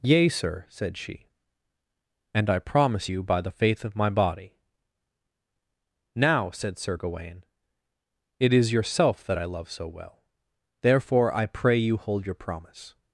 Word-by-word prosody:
Yea, 165 +6 +6
sir, - - -4
said - - -7
she, - - -11 1.1
and 105 -1 +1
I 90 - +3
promise 115 -4 +1
you 95 0 -4
by 90 -2 0
the 95 +1 -7
faith 110 +1 +1
of 110 -2 -8
my 105 0 +2
body. 100 -5 -1 1.6
Now, - - +3
said - - -7
Sir - - -4
Gawaine, 85 +1 -9 1.0
it 125 -1 +4
is 120 -2 +5
yourself 115 -4 +1
that 95 -2 -2
I 85 - -4
love 85 -1 -10
so 85 - -9
well, 80 - -16 0.6
therefore 125 -1 +4
I 110 0 0
pray 105 +4 +2
you 115 0 +1
hold 100 -1 -4
your 95 -2 -6
promise. 85 -2 -12
105 Hz, 150 wpm, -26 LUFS, 90-115 Hz, 1.6 s, Yea